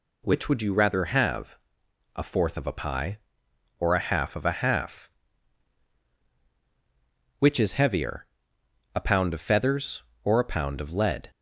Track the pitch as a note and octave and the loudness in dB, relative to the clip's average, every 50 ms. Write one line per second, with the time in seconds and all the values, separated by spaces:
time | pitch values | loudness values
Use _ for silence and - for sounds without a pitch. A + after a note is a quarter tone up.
0 | _ _ _ _ - G#2 F2+ - - - C#3+ A#2 A2 G#2 F#2+ G2+ G#2 G2+ G2 F#2 | _ _ _ _ 0 0 0 0 2 -2 0 0 0 0 4 4 4 4 2 0
1 | F2+ - C3 C#3 B2 F2 B1 A1 - - - _ _ _ _ _ _ _ _ _ | -2 0 0 0 0 0 -2 -6 -10 -12 -18 _ _ _ _ _ _ _ _ _
2 | _ _ _ - - - - G2 E2+ E2 - E2 C#2 C#2+ - - - D#2 C2+ C2 | _ _ _ -10 -10 -4 0 0 0 0 0 -4 -6 -6 -6 -6 -6 -4 -4 -4
3 | C#2+ E2+ G#2 - _ _ _ _ _ _ _ _ _ _ _ _ E2+ E2+ F2 F2 | -4 -4 -6 -10 _ _ _ _ _ _ _ _ _ _ _ _ 0 2 2 2
4 | - - F#2+ D#2+ D2 - - E2 D2+ E2+ E2+ - - B2+ B2 D2+ A#1 - - - | 0 0 0 -2 -2 -2 -6 -4 -4 -4 -2 0 0 0 0 0 -2 -6 -14 -20
5 | - _ _ _ _ _ _ _ _ _ _ _ _ _ _ _ _ _ _ _ | -20 _ _ _ _ _ _ _ _ _ _ _ _ _ _ _ _ _ _ _
6 | _ _ _ _ _ _ _ _ _ _ _ _ _ _ _ _ _ _ _ _ | _ _ _ _ _ _ _ _ _ _ _ _ _ _ _ _ _ _ _ _
7 | _ _ _ _ _ _ _ _ C#3 D3 - - A2+ F#2+ - - C#3+ C#3 G#2+ E2+ | _ _ _ _ _ _ _ _ 4 4 4 4 0 2 2 2 2 2 2 -2
8 | C2+ A1+ - - - _ _ _ _ _ _ _ _ _ _ _ _ _ _ - | -2 -4 -6 -10 -16 _ _ _ _ _ _ _ _ _ _ _ _ _ _ -6
9 | - - G#2 F#2+ F#2 F2+ E2 E2 - - G#2+ G#2+ B2 C3+ C#3 C#3 - - - - | 0 2 2 4 4 2 -2 -4 0 2 2 2 2 0 0 -2 -4 -8 -8 -10
10 | _ _ _ _ _ G#2 A2 A#2+ A#2+ - - E2 C#2+ C#2 C#2+ D2 D2 C#2+ E2 F#2+ | _ _ _ _ _ 2 2 2 2 0 -2 -4 -2 -2 -4 -6 -6 -4 -2 0
11 | G#2+ G2 C#2 - - - _ _ | 0 0 0 -4 -8 -16 _ _